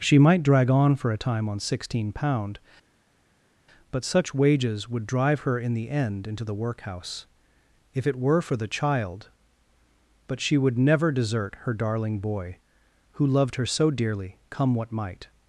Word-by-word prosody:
She 150 Hz, -, +7 dB
might 165 Hz, +6 st, +8 dB
drag 135 Hz, -3 st, +5 dB
on 140 Hz, +2 st, +6 dB
for 125 Hz, -3 st, -2 dB
a 110 Hz, -, -2 dB
time 110 Hz, -1 st, -2 dB
on 100 Hz, -1 st, -5 dB
sixteen 110 Hz, 0 st, -3 dB
pound, 105 Hz, -3 st, -3 dB, 1.3 s
but 130 Hz, -2 st, -4 dB
such 185 Hz, 0 st, +1 dB
wages 125 Hz, -6 st, +2 dB
would 120 Hz, -3 st, -5 dB
drive 130 Hz, +3 st, +1 dB
her 130 Hz, -4 st, -1 dB
in 120 Hz, -1 st, -2 dB
the 115 Hz, 0 st, -5 dB
end 110 Hz, -9 st, -3 dB
into 110 Hz, +1 st, -7 dB
the 110 Hz, -2 st, -6 dB
workhouse. 100 Hz, -6 st, -8 dB, 0.7 s
If 135 Hz, +2 st, -3 dB
it 140 Hz, -, +1 dB
were 145 Hz, +7 st, +2 dB
for 140 Hz, -, -3 dB
the 110 Hz, -1 st, -5 dB
child! 110 Hz, -, -2 dB, 1.0 s
But 130 Hz, -2 st, -7 dB
she 150 Hz, -, +3 dB
would 135 Hz, -3 st, +2 dB
never 160 Hz, +4 st, +5 dB
desert 115 Hz, -6 st, -2 dB
her 125 Hz, -, -3 dB
darling 110 Hz, -1 st, -2 dB
boy, 100 Hz, -3 st, -6 dB, 0.6 s
who 145 Hz, -, +1 dB
loved 140 Hz, -2 st, +2 dB
her 125 Hz, -4 st, -2 dB
so 155 Hz, 0 st, +3 dB
dearly, 105 Hz, -7 st, -4 dB
come 135 Hz, -3 st, +1 dB
what 115 Hz, 0 st, -4 dB
might. 105 Hz, -5 st, -8 dB
120 Hz, 170 wpm, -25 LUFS, 110-140 Hz, 1.3 s, might